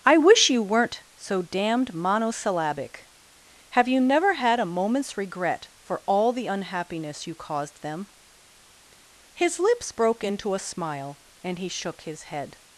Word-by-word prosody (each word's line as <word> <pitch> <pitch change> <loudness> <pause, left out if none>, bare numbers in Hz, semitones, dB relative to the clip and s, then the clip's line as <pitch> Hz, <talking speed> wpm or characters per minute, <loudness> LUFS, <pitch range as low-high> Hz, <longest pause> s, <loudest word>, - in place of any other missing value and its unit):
"I 310 - +9
wish 425 +7 +9
you 245 -5 +2
weren't 225 +3 +1
so 190 -2 -4
damned 220 +8 -1
monosyllabic. 180 -5 -2 0.6
Have 245 -1 +4
you 260 +1 +3
never 300 +10 +4
had 240 -7 +2
a 230 - +1
moment's 200 +10 -2
regret 185 -4 -4
for 180 - -6
all 205 +5 +4
the 250 -2 -6
unhappiness 175 -6 -6
you 165 - -9
caused 150 -3 -8
them?" 155 +7 -8 1.2
His 345 -1 0
lips 475 +6 +1
broke 230 0 0
into 205 0 -3
a 195 - -2
smile, 145 -6 -8 0.2
and 180 0 -6
he 185 - -6
shook 175 -1 -7
his 160 -1 -12
head. 145 -5 -10
195 Hz, 150 wpm, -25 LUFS, 170-245 Hz, 1.2 s, I